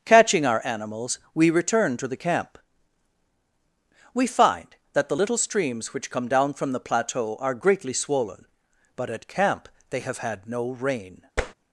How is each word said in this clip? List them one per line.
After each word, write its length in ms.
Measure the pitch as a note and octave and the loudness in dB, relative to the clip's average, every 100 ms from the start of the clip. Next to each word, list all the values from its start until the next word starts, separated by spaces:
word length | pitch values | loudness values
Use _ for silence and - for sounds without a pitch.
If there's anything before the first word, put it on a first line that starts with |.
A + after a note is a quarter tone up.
Catching 400 | - A3+ A3 F#3+ | 10 8 8 2
our 160 | C#3 A2+ | 2 0
animals, 540 | C3+ A2 G#2+ A2 B2 - _ | -2 -6 -8 -10 -8 -10 _
we 140 | - E3 | 2 4
return 460 | E3 E3+ A3+ F#3 A#2+ | 4 2 2 2 -2
to 100 | B2+ | -6
the 100 | B2+ | -6
camp. 400 | E3+ D3+ - - _ _ _ _ _ _ _ _ _ _ _ _ _ _ _ | -2 -2 -4 -18 _ _ _ _ _ _ _ _ _ _ _ _ _ _ _
We 140 | A#3+ B3+ | -2 0
find 400 | - G3+ F2 - _ _ | 4 4 4 -12 _ _
that 160 | C#3+ C#3 | -2 0
the 60 | |
little 240 | D3 G#3 A#3 | 0 0 0
streams 560 | - G#3+ D3+ A#2 G#2+ | -2 -2 -2 -4 -8
which 180 | C#3 - | -10 -6
come 160 | C3 B2 | -6 0
down 260 | C3 C#3+ | 2 0
from 180 | C#3 C#3+ | -2 -6
the 80 | B2+ | -6
plateau 580 | - A#2+ - C3 A2 A2 | -2 -2 -2 -4 -6 -4
are 140 | C3+ | -6
greatly 400 | B2 F#3 F#3+ C3+ | 0 2 2 -2
swollen, 520 | A#2+ - C#3 G#2+ - - _ _ _ _ | -6 -2 -2 -2 -8 -20 _ _ _ _
but 140 | - A#2+ | -8 -8
at 180 | A2 - | -8 -8
camp 400 | - G3 G#2+ - _ _ | 0 0 0 -8 _ _
they 100 | B2+ | -8
have 200 | C3 B2 | -6 -8
had 280 | A#2+ G#2 G#2+ | -8 -8 -8
no 240 | A#2+ A#2+ | -6 -6
rain. 520 | B2 C3+ B2+ F#2 F2+ _ - - - _ | -4 -4 -4 -8 -20 _ -8 -8 -16 _